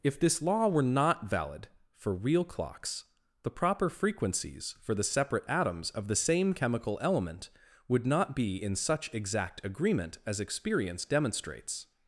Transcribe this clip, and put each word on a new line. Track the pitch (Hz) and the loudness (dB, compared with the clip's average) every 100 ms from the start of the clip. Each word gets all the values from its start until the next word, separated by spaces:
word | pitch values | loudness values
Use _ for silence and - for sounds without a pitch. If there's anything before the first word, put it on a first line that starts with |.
If | 139 135 | 0 2
this | 165 - | 2 2
law | 160 214 220 | 2 4 4
were | 160 | 4
not | 127 135 151 - | 4 4 4 2
valid | 101 95 73 73 - - _ | 0 -2 -2 -8 -14 -20 _
for | _ 107 | _ -2
real | 92 113 170 | 0 2 2
clocks, | 175 - 80 - - - - _ _ _ | 2 -4 -6 -6 -10 -10 -14 _ _ _
the | 123 | -8
proper | - 180 196 185 | 0 0 2 -2
frequencies | - 190 - 101 - 76 69 - - | 2 -2 2 0 0 -4 -8 -12 -8
for | - | -2
the | 104 | 0
separate | 101 - 139 110 - | 2 0 2 0 0
atoms | 156 131 85 - | 0 0 -2 -6
of | 110 101 | -6 -2
the | |
same | 104 - 165 190 | 0 2 2 2
chemical | 180 120 117 - 104 | 2 0 0 -2 -2
element | 160 170 87 90 - - - - - | 0 2 0 -6 -14 -18 -20 -20 0
would | 123 | 2
not | 120 151 - | 4 2 2
be | 135 110 95 | 0 -2 -2
in | 101 | -2
such | 95 - 156 - | -2 0 -2 -2
exact | 113 98 107 92 - | -6 -2 -2 -2 -6
agreement | 98 98 196 156 82 - | -8 0 2 2 -2 -8
as | - 101 | -6 -4
experience | 101 - 220 208 95 87 | -4 -4 -2 0 -2 -4
demonstrates. | - 147 139 - 80 64 - - - _ | 0 0 0 -2 -8 -12 -10 -10 -12 _